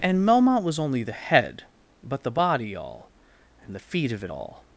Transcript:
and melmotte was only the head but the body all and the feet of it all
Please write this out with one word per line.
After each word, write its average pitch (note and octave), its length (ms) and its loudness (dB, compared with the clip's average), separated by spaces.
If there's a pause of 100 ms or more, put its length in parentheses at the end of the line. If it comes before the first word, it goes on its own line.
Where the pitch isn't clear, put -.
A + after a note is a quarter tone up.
and F#3 260 2
melmotte B3 360 6
was D#3+ 160 -2
only C#3 240 0
the A2 100 -6
head G#2 500 0 (400)
but C3 220 -8
the B2 60 -2
body B2+ 440 0
all B1+ 360 -12 (560)
and G2 100 -12
the F#2+ 40 -10
feet D3+ 320 -4
of G2+ 120 -8
it F2 80 -10
all C#2 340 -12 (120)